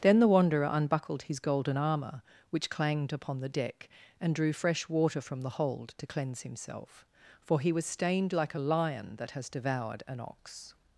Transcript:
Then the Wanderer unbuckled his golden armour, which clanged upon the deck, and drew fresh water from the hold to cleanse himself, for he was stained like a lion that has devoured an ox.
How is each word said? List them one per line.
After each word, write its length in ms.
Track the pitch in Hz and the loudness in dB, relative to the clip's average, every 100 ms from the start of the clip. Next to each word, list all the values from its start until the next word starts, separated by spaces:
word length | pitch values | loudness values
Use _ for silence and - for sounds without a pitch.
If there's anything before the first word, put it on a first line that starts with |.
Then 180 | 196 220 | 8 8
the 80 | 233 | 8
Wanderer 400 | 190 180 151 143 | 8 6 4 2
unbuckled 520 | 151 147 156 - 147 | 2 2 2 0 -6
his 160 | - 139 | -4 -6
golden 380 | 156 139 139 139 | -2 0 0 0
armour, 460 | 151 151 123 131 _ - _ | 0 0 -4 -12 _ -20 _
which 200 | 170 - | -4 -4
clanged 440 | - 151 151 143 | -2 0 0 -2
upon 260 | 147 - 135 | -4 -6 -6
the 100 | 131 | -4
deck, 380 | 143 123 - - - - _ | -4 -4 -8 -20 -20 -20 _
and 140 | 170 | -2
drew 180 | 156 156 | 2 2
fresh 380 | 151 175 165 - | 2 0 0 0
water 340 | 160 160 147 | 2 2 2
from 200 | - 131 | -6 -8
the 100 | 131 | -6
hold 380 | - 147 123 117 - | -2 -2 -2 -10 -14
to 100 | - | -8
cleanse 360 | - 135 123 | -6 -4 -6
himself, 640 | 127 120 - 107 - - _ _ - - | -10 -12 -10 -12 -14 -20 _ _ -20 -20
for 180 | - 156 | 0 2
he 140 | 165 | 2
was 120 | 165 | 0
stained 460 | - - 175 185 190 | -4 -2 0 0 0
like 240 | 175 151 | 0 -2
a 40 | 160 | -2
lion 580 | 139 160 160 127 104 107 | 0 0 0 -4 -10 -10
that 140 | 117 | -8
has 180 | 139 123 | -8 -8
devoured 540 | 143 131 131 110 110 - | -4 -2 -2 -4 -8 -10
an 140 | 127 | -10
ox. 540 | 117 - - - - - _ | -10 -14 -18 -18 -18 -20 _